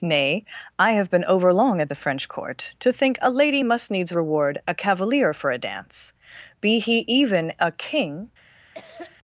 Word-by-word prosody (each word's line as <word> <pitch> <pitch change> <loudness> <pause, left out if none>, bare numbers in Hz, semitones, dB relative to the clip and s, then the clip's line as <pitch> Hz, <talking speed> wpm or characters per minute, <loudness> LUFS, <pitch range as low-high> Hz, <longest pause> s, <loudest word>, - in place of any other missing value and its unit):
Nay, 155 +4 +1 0.3
I 225 - +5
have 200 -4 0
been 180 -1 +2
overlong 185 +4 +3
at 150 - 0
the 145 0 -10
French 140 -2 -3
court 460 0 -8
to 250 0 +2
think 265 -1 +1
a 255 - +3
lady 280 +1 +3
must 235 -2 0
needs 185 -3 -2
reward 155 -4 -1
a 175 - 0
cavalier 200 - +1
for - - -3
a - - -2
dance, - - -7 0.5
be 215 +3 +3
he 230 +1 +1
even 220 -10 +2
a 170 - +2
king 195 - -4
200 Hz, 165 wpm, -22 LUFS, 165-240 Hz, 0.5 s, I